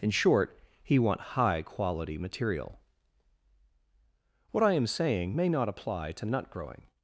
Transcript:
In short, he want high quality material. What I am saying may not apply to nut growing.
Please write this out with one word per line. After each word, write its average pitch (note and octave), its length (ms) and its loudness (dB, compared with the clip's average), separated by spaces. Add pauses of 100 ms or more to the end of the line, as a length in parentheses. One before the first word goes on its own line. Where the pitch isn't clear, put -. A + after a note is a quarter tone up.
In G#2+ 80 0
short, A2 500 2 (240)
he C#3 160 4
want A2 220 2
high G2 400 0
quality E2 560 -4
material. F2 640 -4 (1700)
What A3 140 2
I G#3 100 6
am C3+ 140 2
saying G#2+ 500 0
may F3+ 120 2
not C#3 200 0
apply E2+ 440 -6
to - 140 -8
nut A2+ 240 -4
growing. C#2 380 -12 (160)